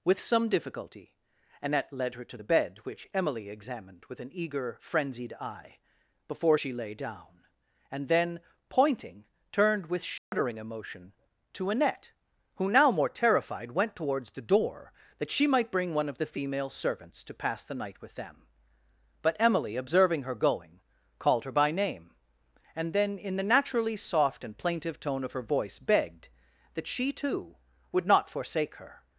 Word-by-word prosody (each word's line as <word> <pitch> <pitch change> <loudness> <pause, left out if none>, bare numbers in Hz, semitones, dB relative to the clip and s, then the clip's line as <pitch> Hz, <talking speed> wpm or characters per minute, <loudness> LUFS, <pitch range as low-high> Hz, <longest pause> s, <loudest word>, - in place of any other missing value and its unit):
With 185 +1 +4
some 230 -1 +3
difficulty, - - -4 0.5
Annette 145 0 -1
led 125 -2 -3
her 125 0 -11
to 125 - -12
the 105 -3 -13
bed, 95 -1 +2
which - - -10
Emily 145 - -2
examined 105 -4 -10
with 125 - -11
an 125 - -10
eager, 145 -9 -5
frenzied 135 -7 -2
eye, - - -11 0.5
before 160 -2 +4
she 140 -4 +1
lay 115 -3 -6
down, 105 - -11 0.4
and 140 0 -6
then, 170 0 +2 0.3
pointing, 255 - +1 0.3
turned 210 -3 +3
with 180 +1 -2
shuddering 120 -7 -1
emotion, 110 -4 -11 0.4
to 190 +1 -2
Annette, 250 +8 0 0.4
who, 190 0 -1
now 275 +5 +8
more - - +2
terrified, 210 - +1
went 205 - 0
towards 135 - -3
the - - -11
door, 205 +3 +1 0.2
that - - -5
she 290 - +7
might 255 -5 +2
bring 180 -3 0
one 150 -1 0
of 135 - -12
the 155 - -1
female 140 -2 -4
servants - - -2
to - - -11
pass - - -2
the - - -8
night - - -9
with - - -15
them; - - -12 0.7
but 160 +1 +2
Emily, 225 - +3
observing 165 +4 +4
her 130 0 -5
going, 90 -4 -1 0.4
called 115 - +2
her 135 - -8
by 150 0 +4
name, 155 - -3 0.6
and 165 0 -4
then 205 0 +1
in 190 -1 -5
the 195 - -1
naturally 230 -2 +3
soft 155 -8 +3
and 105 -1 -10
plaintive 165 -2 -3
tone 135 -2 -3
of 130 - -5
her 130 - -5
voice, 115 - -1
begged, 85 0 0 0.4
that - - -3
she, 265 +3 +4
too, 285 -1 -3 0.4
would 370 +1 +1
not - - +6
forsake - - -1
her. - - -18
155 Hz, 170 wpm, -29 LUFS, 125-200 Hz, 0.7 s, now